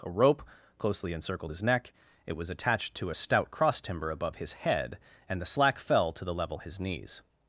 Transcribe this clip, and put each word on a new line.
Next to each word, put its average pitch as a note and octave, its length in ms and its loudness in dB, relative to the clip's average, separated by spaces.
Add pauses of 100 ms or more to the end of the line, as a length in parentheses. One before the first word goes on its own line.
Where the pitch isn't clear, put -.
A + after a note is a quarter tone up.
A F2+ 60 -8
rope C3 340 6 (340)
closely G2 360 -2
encircled E2+ 380 -4
his E2+ 140 -6
neck. A#2+ 300 2 (340)
It - 60 -4
was E2 180 -4
attached A2 440 -2
to F#2 160 -4
a D#2 40 -2
stout - 380 2
cross D#3 300 2
timber D#2+ 300 -4
above D#2+ 260 -4
his - 180 -8
head D2 440 -2 (300)
and F#2+ 120 -4
the F2 60 -4
slack C#3 320 2
fell F#2+ 340 2
to - 120 -10
the F2 100 -2
level D#2+ 240 -4
his F2 220 -12
knees. F#2 420 -6 (280)